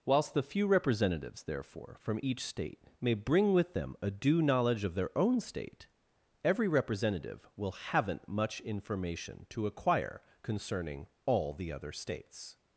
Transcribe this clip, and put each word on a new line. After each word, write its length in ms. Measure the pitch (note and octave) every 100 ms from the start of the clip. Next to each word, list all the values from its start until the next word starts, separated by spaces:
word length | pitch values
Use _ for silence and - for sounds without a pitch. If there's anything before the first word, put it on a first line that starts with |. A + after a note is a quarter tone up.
Whilst 300 | - C#3 -
the 80 | D3+
few 240 | - G3 G3+
representatives, 760 | F#3+ C#3+ G#2+ G2 E2 B1+ -
therefore, 520 | - C#2+ - - - -
from 200 | - G#2+
each 200 | C3+ B2
State, 400 | - - D#2 - - _
may 120 | B2
bring 380 | A2 G#2 E3+ G#3
with 220 | F#3 E3+
them 240 | - C2 -
a 120 | G2+
due 300 | G2+ C3+ E3
knowledge 420 | D3+ C3 A#2+ A2+
of 100 | G2
their 220 | F2 F#2 -
own 220 | G3+ B3+
State, 480 | - - G#1 - - _ _ _ _ _
every 240 | E3 G3+ G#3
representative 800 | D3+ - G2+ G#2+ F2+ B1 G1+ - -
will 160 | G2
haven't 560 | - - D#3+ G2+ E2 -
much 320 | G#2 A2 -
information 880 | - G#2 - G2 F2+ E2 - - F2+
to 160 | - G#2
acquire 560 | - - D#3 C2+ - _ _
concerning 640 | - G#2+ - G2 D#2+ C#2+ - _ -
all 260 | A2+ D2
the 200 | D2 F2
other 200 | C#2+ D2
States. 680 | - - E2 - - - - _